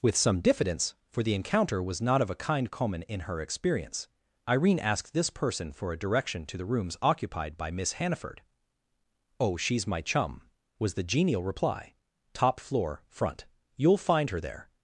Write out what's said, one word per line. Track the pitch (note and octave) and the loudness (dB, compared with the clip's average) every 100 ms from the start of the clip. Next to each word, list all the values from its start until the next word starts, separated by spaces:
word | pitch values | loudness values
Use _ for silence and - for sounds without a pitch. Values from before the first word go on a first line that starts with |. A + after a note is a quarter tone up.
With | A#2+ | 4
some | - A#2+ F#2 | 4 4 4
diffidence, | A3 C#4 F#2+ E2 - - _ | 4 4 0 0 -4 -6 _
for | - | -2
the | A2+ | 0
encounter | G2+ - G#3 G#3 G2 | 0 0 0 2 0
was | F#2 F2+ | -2 -2
not | A#2+ C3 | 2 2
of | G#2 | 2
a | F2+ | -2
kind | - D3 A#2+ | -2 -2 -2
common | - A#2 E2+ | -2 -2 -2
in | - G2+ | -6 -6
her | F2 E2 | -4 -4
experience, | D2+ - F3+ C3+ C2+ - - _ _ _ - | -4 -2 0 -2 -4 -10 -10 _ _ _ 0
Irene | C3 F#3 F#3 | 4 4 4
asked | G#2+ G#2 - | 2 -2 0
this | D#3+ E3+ | -2 -2
person | - G#2+ - D#2+ | -2 -2 -2 -8
for | C#2 F#2+ | -4 -4
a | E2 | -2
direction | G2 A#2 - F2 D2+ | 0 0 0 -8 -8
to | F#2 | -8
the | |
rooms | F#2 B2 F2+ - | -2 -2 -2 0
occupied | C#3 D#3 A2 E2+ D#2 D#2 | 0 0 -4 -6 -6 -6
by | D#2+ | -6
Miss | F2+ F#2 | -4 -4
Hannaford. | - F3 E3+ - - _ _ _ _ _ _ _ _ _ _ | -2 -4 -4 -6 -14 _ _ _ _ _ _ _ _ _ _
"Oh, | A#2 F2 | 0 2
she's | - B2 G#2+ | 0 0 0
my | E2+ | -2
chum," | - D3+ F2 B1 _ _ _ _ | 0 0 0 -6 _ _ _ _
was | G#2+ | -2
the | - | -2
genial | F2 C3+ F#3 G#2 | 0 2 2 2
reply. | F#2 - D3+ - - _ _ _ _ | -2 0 -2 -2 -10 _ _ _ _
"Top | - B2+ - | 2 2 2
floor, | - C3 E2 C#2+ _ | -2 0 0 -4 _
front. | - F2+ - - _ _ - | -2 -2 -2 -20 _ _ 2
You'll | D3+ G3 | 4 4
find | - D#3+ C#3+ | 4 2 2
her | F2+ | -2
there." | C#2+ - - _ | -4 -10 -16 _